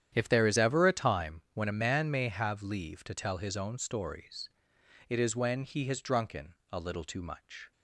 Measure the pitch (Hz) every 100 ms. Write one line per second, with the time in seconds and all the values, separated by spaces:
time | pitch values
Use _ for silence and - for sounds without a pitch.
0 | _ 120 - 117 110 107 113 156 185 -
1 | 127 95 78 82 _ - 104 104 117 143
2 | 156 139 123 98 110 104 101 101 80 90
3 | - 101 104 92 101 95 101 123 - 113
4 | 82 76 - - - _ _ _ _ -
5 | - 120 120 120 120 127 135 147 131 135
6 | - 123 110 78 76 - _ 92 85 87
7 | 82 98 87 73 _ - - _